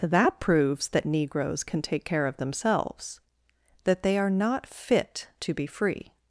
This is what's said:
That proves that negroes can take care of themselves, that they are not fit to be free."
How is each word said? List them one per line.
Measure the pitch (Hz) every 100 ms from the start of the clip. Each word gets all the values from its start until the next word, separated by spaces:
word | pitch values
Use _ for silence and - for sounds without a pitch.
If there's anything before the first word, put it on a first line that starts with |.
That | 165 175 285 -
proves | - 160 139 143 -
that | 160
negroes | 156 156 147 151 143 151
can | - 156
take | - 151
care | - 160
of | 139 131
themselves, | 131 139 226 214 - - - - _ _ _ _ _ _
that | - 185
they | 190 196
are | 196
not | 190 220 254 -
fit | - - 220 - - - _
to | -
be | 147 143
free." | - 190 - - _ _